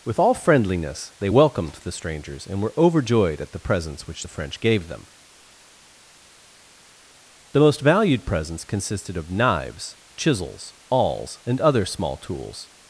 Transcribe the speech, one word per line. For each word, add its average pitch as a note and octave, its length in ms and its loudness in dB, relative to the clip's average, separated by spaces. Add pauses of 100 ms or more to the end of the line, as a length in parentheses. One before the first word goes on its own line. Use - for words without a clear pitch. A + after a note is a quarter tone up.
With - 140 -4
all G#3+ 160 6
friendliness F#2+ 840 2
they G2+ 100 0
welcomed G#2 460 4
the - 180 -12
strangers D2+ 560 -10
and G2 140 -4
were A2 160 -4
overjoyed A#2 640 2
at D#2 100 -10
the - 80 -10
presents E2 480 -4
which - 160 -12
the - 80 -12
French C#2+ 320 -10
gave G#2+ 280 0
them. A1+ 180 -14 (2500)
The C#3 60 4
most D3 240 6
valued D#3+ 420 4
presents E2 400 -4
consisted G2 540 -6
of D#2 100 -8
knives, F2+ 680 -2 (200)
chisels, F2+ 560 -2 (160)
awls, D2+ 560 -2
and B2 160 -2
other C3 240 4
small D2+ 320 -4
tools. A#1+ 540 -10 (180)